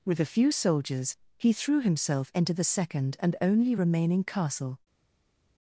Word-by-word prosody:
With 175 -3 -2
a 160 -4 -1
few 250 +6 +4
soldiers 140 - -1 0.2
he 235 - +4
threw 290 +7 0
himself 145 - -1
into 175 0 +1
the 175 - -2
second 155 -7 -1
and 175 -2 0
only 225 +7 +3
remaining 170 -1 +1
castle. 140 -9 -4
175 Hz, 145 wpm, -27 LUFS, 145-200 Hz, 0.2 s, few